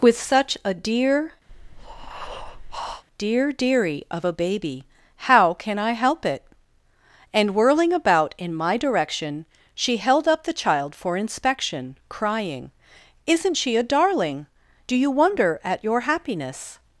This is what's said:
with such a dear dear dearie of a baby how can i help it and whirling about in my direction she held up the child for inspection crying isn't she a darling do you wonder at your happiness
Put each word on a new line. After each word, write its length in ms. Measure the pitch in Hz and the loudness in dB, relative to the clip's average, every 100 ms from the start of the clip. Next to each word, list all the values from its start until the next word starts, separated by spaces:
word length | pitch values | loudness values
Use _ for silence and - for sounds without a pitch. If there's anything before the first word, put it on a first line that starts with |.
with 180 | 240 226 | 6 4
such 380 | - 269 269 - | 2 2 2 -4
a 80 | 202 | -4
dear 600 | 180 214 233 262 285 320 - _ - - - - - - - - - - - - - - - _ - | -4 -2 0 2 2 -2 -12 _ -20 -18 -18 -18 -18 -16 -14 -12 -12 -14 -14 -12 -10 -10 -12 _ -6
dear 340 | 208 240 285 | 0 0 0
dearie 540 | 269 254 262 180 147 - | 0 2 2 0 -4 -8
of 160 | 170 | -4
a 80 | 180 | -4
baby 540 | 170 175 202 160 131 131 _ _ _ | -2 -2 -2 -4 -8 -14 _ _ _
how 380 | - 247 175 | 6 6 6
can 260 | 180 - 202 | 2 -4 -2
i 120 | 220 | -2
help 320 | 233 254 320 | 2 0 2
it 200 | 180 135 - - _ _ _ _ _ _ _ | -2 -4 -10 -20 _ _ _ _ _ _ _
and 220 | 214 208 196 | 0 2 4
whirling 360 | 240 302 339 | 4 4 2
about 440 | 349 220 165 156 - | 2 4 4 2 -4
in 160 | 175 | -6
my 240 | 160 165 226 | -2 -2 0
direction 680 | 285 202 151 - 156 147 165 _ _ | 0 0 -2 -4 -6 -8 -12 _ _
she 220 | - - 233 | -6 -2 -2
held 320 | 214 285 311 | 2 2 2
up 160 | 320 | 0
the 100 | - | -2
child 400 | 330 202 151 143 | -4 0 0 -2
for 220 | - 185 180 | -6 -4 -4
inspection 840 | 220 - 262 262 - 147 127 135 _ | -4 -2 -2 -2 -6 -8 -10 -16 _
crying 600 | - 208 220 196 131 135 _ _ - - _ - | -6 -4 -2 -6 -8 -14 _ _ -20 -20 _ 0
isn't 300 | 330 381 320 | 2 2 -2
she 220 | 262 226 | 0 0
a 60 | |
darling 640 | 240 277 370 339 165 139 147 _ _ _ - | 2 2 2 2 -2 -4 -12 _ _ _ -2
do 80 | 254 | 0
you 160 | 277 | 2
wonder 480 | 269 339 403 185 156 | 4 2 4 0 0
at 200 | 185 185 | -4 -4
your 160 | 214 233 | -2 -2
happiness 800 | 240 320 302 185 131 131 - - _ _ | 0 -2 -2 -6 -6 -10 -16 -18 _ _